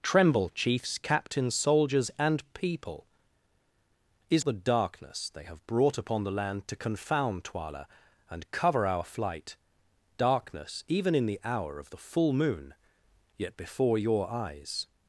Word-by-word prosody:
Tremble, 165 - +6
chiefs, 120 +5 0
captains, 140 -5 0
soldiers, 145 -5 +4
and 150 0 +2
people! 175 -3 -5 1.2
Is 160 -2 +5
the 140 - +2
darkness 115 +3 -1
they - - -14
have 85 -1 -16
brought 130 +5 +3
upon 110 -3 -2
the 100 - -3
land 100 0 -3
to - - -6
confound 115 - -2
Twala 75 -3 -9 0.4
and 85 0 -12
cover 170 - +3
our 90 -2 0
flight, 95 -9 -6 0.6
darkness 75 - 0
even 185 0 +2
in 130 -6 +4
the 100 -2 -3
hour 100 -12 -3
of 70 - -15
the - - -14
full 165 -4 +1
moon, 130 - 0 0.6
yet - - -6
before 120 -4 +1
your 110 -1 +1
eyes?" 90 - -5
115 Hz, 140 wpm, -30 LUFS, 95-145 Hz, 1.2 s, Tremble